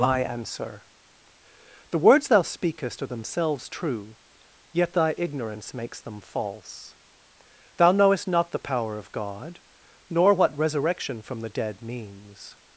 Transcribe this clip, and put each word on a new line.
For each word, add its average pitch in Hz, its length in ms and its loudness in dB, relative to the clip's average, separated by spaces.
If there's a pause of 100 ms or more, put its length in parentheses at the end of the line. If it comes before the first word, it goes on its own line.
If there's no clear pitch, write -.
I 131 180 2
answer: 117 600 -6 (1080)
The 165 80 0
words 247 280 8
thou 208 140 6
speakest - 600 -4
are 135 60 -4
themselves 135 640 -4
true, 113 480 -6 (560)
yet 175 220 0
thy 160 220 2
ignorance 127 580 -6
makes 117 260 -8
them 107 200 -10
false, - 760 -8 (840)
Thou 175 140 8
knowest 196 360 4
not 175 240 2
the - 80 -4
power 113 380 -2
of - 140 -12
God, 107 480 -8 (500)
nor 180 240 6
what 160 240 4
resurrection 147 640 -2
from 113 200 -8
the 113 80 -6
dead 107 320 -4
means. 104 760 -12 (180)